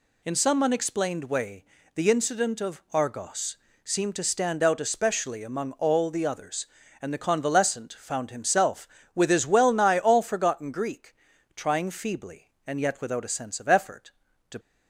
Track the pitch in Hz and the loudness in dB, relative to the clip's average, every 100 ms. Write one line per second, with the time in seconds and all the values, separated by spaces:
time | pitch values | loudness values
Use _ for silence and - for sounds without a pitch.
0 | _ _ 170 170 269 285 269 247 - 202 | _ _ -6 0 2 2 2 0 -2 -2
1 | 185 175 131 135 107 98 _ _ _ - | -2 -2 -2 -2 -2 -10 _ _ _ 0
2 | 175 233 - 226 233 220 196 156 _ 156 | 2 2 0 -2 -4 -2 -6 -8 _ 0
3 | 147 110 90 - - - _ _ - - | 0 -4 -12 -8 -10 -10 _ _ -6 -4
4 | 202 196 180 - 180 160 160 156 147 - | -4 -4 -4 -2 -2 2 2 2 -4 -2
5 | 220 214 135 113 107 131 135 - 160 160 | 0 -2 -6 -10 -8 -6 -8 -2 2 2
6 | 165 165 156 123 98 - - _ _ _ | 2 -2 -2 -4 -10 -10 -10 _ _ _
7 | 139 143 - 165 147 165 196 120 113 - | -8 -4 0 0 4 4 4 -2 -12 -20
8 | - 135 120 123 113 190 175 - - - | -6 -6 -6 -6 0 2 2 0 -16 -20
9 | _ - 170 170 135 214 254 220 202 180 | _ 0 4 4 4 6 6 4 4 4
10 | 214 233 220 196 180 151 147 139 220 143 | 4 4 2 0 0 0 -8 -6 -6 -8
11 | - _ _ _ _ - 151 151 185 - | -18 _ _ _ _ -6 -2 0 -2 -6
12 | 220 165 95 - _ _ - 139 139 135 | -6 -6 -8 -18 _ _ -8 -4 -4 -4
13 | 127 123 113 - 110 - 113 185 - - | -6 -6 -4 -8 -8 -8 4 4 4 -18
14 | - _ _ _ _ 120 _ _ | -20 _ _ _ _ -16 _ _